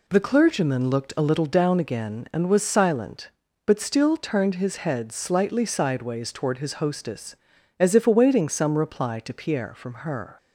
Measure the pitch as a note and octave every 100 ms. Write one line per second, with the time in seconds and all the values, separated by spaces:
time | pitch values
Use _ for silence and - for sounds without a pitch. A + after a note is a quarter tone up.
0 | _ G3 - C4+ E4 - D#3 B2+ B2+ C3+
1 | - - D3 D#3 D#3 F3+ F3+ F3+ D3 A#2
2 | A2 A2 B2+ - F3+ G#3 - A3 F#3 C#3
3 | G2+ - - _ _ _ - G#3 - C#4+
4 | D4 D#4+ - G#3 G3 F3+ G3 - F3 B2
5 | A2+ - - F3+ G3 A#3 A3+ - C#3+ B2+
6 | A#2+ A#2 A#2+ - C3+ B2+ C#3+ - D3+ C#3+
7 | - G2+ - - _ _ _ _ F3+ A3
8 | A#3+ G#3+ C4 B3+ D3+ - D3+ D3+ D#3 -
9 | B2+ A2+ - - - C#3+ G#2+ - B2+ A#2
10 | D#3+ C3 F2 - _